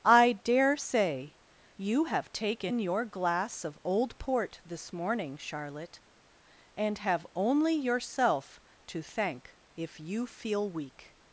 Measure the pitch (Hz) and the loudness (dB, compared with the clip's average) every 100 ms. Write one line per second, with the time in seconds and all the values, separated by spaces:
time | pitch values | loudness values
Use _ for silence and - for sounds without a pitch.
0 | - 240 240 208 - 247 269 285 - 233 | 10 8 8 4 2 4 4 2 0 2
1 | 185 135 147 - _ - - - 196 240 | 2 0 -8 -16 _ -20 -20 -6 0 0
2 | 320 185 - - 220 233 185 240 190 190 | 2 -2 -4 -4 -4 -2 -2 -2 0 -2
3 | 233 196 180 175 220 - 156 147 180 196 | -2 -2 0 0 -2 -6 -10 -6 -2 0
4 | 240 - - 254 196 - 165 165 - 175 | 0 -4 -2 -2 -2 -8 -12 -12 -10 -6
5 | 180 233 156 139 - 151 147 147 170 - | -2 -2 -4 -8 -10 -8 -8 -10 -14 -16
6 | _ _ _ _ _ - - - 214 208 | _ _ _ _ _ -20 -16 -4 -2 -2
7 | 196 170 165 - 208 285 320 320 254 240 | 0 -2 -2 -2 2 2 2 2 0 -2
8 | - - 240 143 - - _ _ - 165 | -4 0 2 2 -2 -20 _ _ -10 -10
9 | - - 196 127 - - _ - 165 - | -8 -4 -4 -4 -14 -20 _ -10 -10 -10
10 | 156 214 240 - 220 208 208 165 139 - | -8 -6 -6 -8 -4 -2 -2 -4 -8 -12
11 | - _ _ | -20 _ _